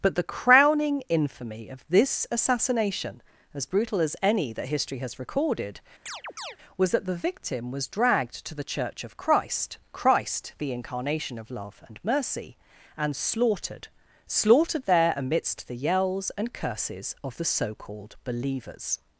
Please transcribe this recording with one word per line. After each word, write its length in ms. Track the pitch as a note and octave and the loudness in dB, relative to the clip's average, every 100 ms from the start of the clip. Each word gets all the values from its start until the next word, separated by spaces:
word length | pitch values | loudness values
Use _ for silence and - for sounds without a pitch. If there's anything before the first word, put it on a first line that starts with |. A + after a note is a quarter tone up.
But 140 | G3 | 2
the 80 | E3 | 0
crowning 800 | - - - B3+ D4 D4+ D4+ C#4+ - | -4 -2 8 8 8 4 2 0 0
infamy 600 | D#3+ D3 - A#2+ A2 A2+ | 2 2 -2 -10 -10 -10
of 160 | B2+ - | -12 4
this 360 | F3 C4 - - | 4 4 0 -2
assassination, 880 | A#3 - A#3+ - A#3+ G#3 - A2 - - _ _ | -2 0 0 2 2 0 -2 -6 -10 -20 _ _
as 140 | C#3+ - | -8 0
brutal 320 | F#3+ A#3 F#3+ | 0 2 0
as 160 | D#3 - | 0 2
any 280 | G3 A3+ B2+ | 2 2 0
that 140 | A2 A2 | -4 -2
history 300 | D3 - B2+ | -2 -2 -6
has 200 | B2+ - | -6 -8
recorded, 600 | B2+ C4+ D#4+ E3+ G2+ - _ - - - - - D5+ - - - | -4 0 0 0 -4 -8 _ -20 -16 -14 -14 -12 -14 -14 -18 0
was 140 | F3+ | 2
that 120 | A#3 | 2
the 100 | F#3 | 0
victim 560 | F3 E4 - - B2+ B2 | -2 -2 -4 -6 -6 -4
was 160 | C#3 - | -6 -6
dragged 580 | G3 A#3+ F#3+ B2 - | 0 2 2 0 -8
to 100 | - | -10
the 80 | C#3+ | -8
church 400 | - - B2 - | -6 -4 -4 -6
of 140 | A2+ - | -14 -8
Christ, 600 | - D4 - - - - _ | 2 2 2 -6 -6 -10 _
Christ, 600 | - C4 F#3+ A2 - - - | 0 4 4 2 -8 -10 -6
the 140 | D3 | -4
incarnation 640 | B2 A#2+ B2+ C3+ D#3 - A#2 | -4 -4 -4 -2 -2 -4 -8
of 120 | A2 | -8
love 300 | A#2+ G2+ - - | -8 -8 -12 -18
and 120 | G#2+ | -6
mercy, 540 | F#3+ C#4+ B3 - F2+ - _ - - - | -2 0 0 -6 -8 -16 _ -20 -20 -4
and 180 | D3+ | -4
slaughtered 720 | C#3+ - A3 A#3+ G3+ - - - _ _ _ | -2 -4 2 2 2 -4 -10 -14 _ _ _
slaughtered 600 | - - G#3+ B3+ E4+ D4 A3 | -6 0 6 6 6 0 4
there 280 | F3 E3 - | 6 6 2
amidst 500 | C3 D#3 - - - | 0 0 -2 -10 -10
the 80 | |
yells 560 | B2 C#3+ F#3 F#3+ F#3+ F#3+ - | -4 0 2 2 -2 -4 -4
and 160 | A#3 | -6
curses 640 | - C3+ G#2+ - F#2+ - - | -4 -4 -4 -6 -6 -8 -8
of 140 | C3+ | -8
the 100 | - | -4
so 280 | E3 - A2 | -4 -2 -2
called 420 | G#2+ - G#2+ G#2+ - | -4 -10 -10 -12 -10
believers. 760 | - A#2+ C#3 C3+ - - - - _ | -4 -2 -2 -4 -6 -12 -6 -8 _